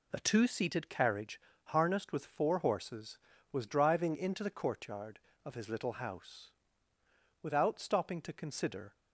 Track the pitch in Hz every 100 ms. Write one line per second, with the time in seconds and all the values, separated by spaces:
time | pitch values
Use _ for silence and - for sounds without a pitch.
0 | _ - - 214 240 - 175 175 - -
1 | 123 101 107 - _ _ - 156 165 196
2 | - 147 - - 151 175 139 101 - 113
3 | 107 - _ _ _ 139 107 147 151 170
4 | 170 151 185 190 202 - 139 107 - 104
5 | 110 104 _ _ 147 127 104 110 127 113
6 | 120 90 - - - _ _ _ _ _
7 | _ _ _ _ 160 147 185 - - 196
8 | - 170 - - 156 - 156 95 101 _
9 | _